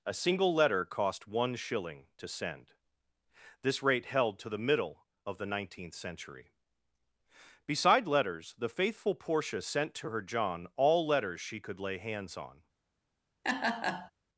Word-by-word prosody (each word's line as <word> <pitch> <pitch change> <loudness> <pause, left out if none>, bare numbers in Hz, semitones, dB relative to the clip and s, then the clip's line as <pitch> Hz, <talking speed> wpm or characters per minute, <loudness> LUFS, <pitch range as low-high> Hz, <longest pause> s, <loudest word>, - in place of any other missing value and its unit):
A - - -4
single 185 +1 +3
letter 150 -12 +5
cost - - -2
one 120 +4 0
shilling 70 - -5
to - - -11
send; - - -7 0.9
this 135 0 0
rate 135 -3 +4
held 115 -7 +2
to 115 - -10
the 105 - -4
middle 125 +8 +1 0.2
of - - -7
the - - -4
nineteenth 100 -4 -6
century. 65 -1 -11 1.1
Beside 150 +3 +6
letters, 135 - +1
the 115 -2 -3
faithful 200 +1 0
Portia 155 -3 -2
sent 150 +1 -1
to - - -6
her 110 -1 -3
John 90 -1 -2
all 160 +5 +6
letters 145 -2 +1
she 110 - -7
could 95 -1 -10
lay 95 -1 -3
hands 100 -3 -7
on. - - -13
120 Hz, 140 wpm, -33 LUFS, 95-150 Hz, 1.1 s, Beside